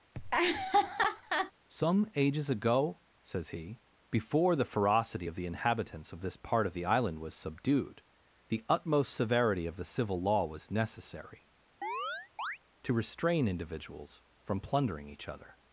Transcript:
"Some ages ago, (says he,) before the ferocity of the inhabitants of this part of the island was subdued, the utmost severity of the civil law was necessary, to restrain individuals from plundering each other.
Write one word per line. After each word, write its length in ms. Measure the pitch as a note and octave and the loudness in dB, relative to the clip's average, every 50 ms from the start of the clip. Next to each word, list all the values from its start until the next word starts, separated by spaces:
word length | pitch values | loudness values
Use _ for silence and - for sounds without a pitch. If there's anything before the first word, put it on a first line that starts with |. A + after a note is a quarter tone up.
| _ _ _ E3+ - - - C#4+ F4 F4+ - - - F#5+ - G4+ - - - - A4+ A4 - - - - E4+ D#4 F#4 F#4+ _ _ _ _ | _ _ _ -8 -6 -2 0 2 2 2 0 -2 -2 4 4 4 4 4 0 0 0 0 0 -4 -6 -2 -2 -2 -2 -2 _ _ _ _
"Some 400 | - - D3+ E3 F3+ G3+ G#3+ G#3 - | -4 0 2 4 4 4 2 2 2
ages 340 | C#3+ C#3 C#3+ C#3 D3+ C#3+ C#3 | 2 2 4 2 0 0 0
ago, 520 | C3 G#2 - A#2 A#2+ C3 C#3+ E3+ F3 _ _ _ _ _ | -2 2 4 4 4 4 4 2 -2 _ _ _ _ _
(says 300 | - - - F#2 E2 - | -12 -6 -4 -4 -4 -4
he,) 320 | - E2+ D#2+ F2+ A#2+ - _ _ _ _ _ _ | -8 -8 -8 -10 -12 -14 _ _ _ _ _ _
before 460 | - A2+ - - - D3+ F3 F#3 F3 | 0 0 0 2 2 4 6 6 4
the 80 | C#3+ A#2 | 4 2
ferocity 680 | - - G#2+ G2+ G2+ G#2 A#2 A#2+ - - F#2+ F2+ | 0 2 4 4 6 6 4 2 0 -4 -4 -6
of 80 | E2+ E2 | -4 -4
the 120 | F#2 F2 | -4 -4
inhabitants 680 | F2 E2 - - A#2+ A#2 A#2 - - - D#2+ D#2 - | -4 -4 0 0 2 2 2 -2 -6 -8 -12 -12 -12
of 80 | - E2+ | -10 -6
this 160 | F#2 - - | -6 -6 -6
part 300 | - - - A#2+ A2+ G#2 | -6 -4 0 2 2 2
of 80 | F#2+ - | 2 0
the 100 | F2+ F2 | -2 0
island 360 | F2+ A2 B2+ B2 E2+ D#2+ D#2 | 2 2 4 2 0 -2 -4
was 140 | D#2+ D#2+ - | -8 -8 -8
subdued, 680 | - - D#2+ D#2 D#2+ - B2+ C#3+ C3 F#2 - - - _ _ _ _ _ _ _ _ _ _ | -6 -6 -8 -8 -4 0 2 2 2 2 -2 -10 -18 _ _ _ _ _ _ _ _ _ _
the 140 | A2 A2 - - | -4 -4 2 2
utmost 460 | D3+ E3+ - E3 D3+ D3 C#3 - - | 0 2 2 0 2 2 2 0 0
severity 500 | - B2 G#2+ A#2+ A#2+ B2 A2 G2 F2+ E2 | -2 0 2 4 4 4 4 2 2 -2
of 120 | E2 D#2+ | -4 -4
the 100 | - F2 | -6 -6
civil 340 | - - - A#2+ G2+ F#2+ F2 | -4 -2 -2 0 0 -2 0
law 240 | F2+ G2 G#2+ G#2 F2+ | 2 2 4 4 2
was 260 | D#2 D#2+ D2+ - - | 0 -4 -8 -8 -4
necessary, 800 | F#2+ G#2+ A2+ A2 - - - - - D#2 - - - - _ _ _ _ _ _ _ _ G5+ G#4+ B4 C5 B4+ - - F5 F5+ - _ - - - - - _ _ _ _ - | 0 0 0 -2 -4 -8 -10 -10 -10 -10 -14 -14 -18 -20 _ _ _ _ _ _ _ _ -8 -6 -4 -4 -4 -6 -6 -8 -12 -14 _ -8 -8 -8 -8 -10 _ _ _ _ -4
to 80 | - | -2
restrain 560 | B2 A2+ G#2+ - - - - E3+ F3 D#3+ C3+ | -2 -2 -2 -4 -6 -2 -2 0 2 2 2
individuals 760 | G#2 F2+ E2+ E2+ D#2 E2 D#2 - - C#2+ D2 D2 - - - _ _ _ _ _ | 0 0 -2 -6 -8 -8 -10 -10 -12 -12 -14 -14 -14 -16 -18 _ _ _ _ _
from 160 | - G2+ G2 | -4 -4 -4
plundering 480 | - - - C#3+ C#3+ A2+ E2 D2 C#2+ | -2 -2 0 0 0 0 -2 -4 -8
each 220 | C#2+ C#2+ - - - | -12 -12 -12 -10 -10
other. 280 | D2 - - - - _ _ _ | -10 -12 -16 -20 -20 _ _ _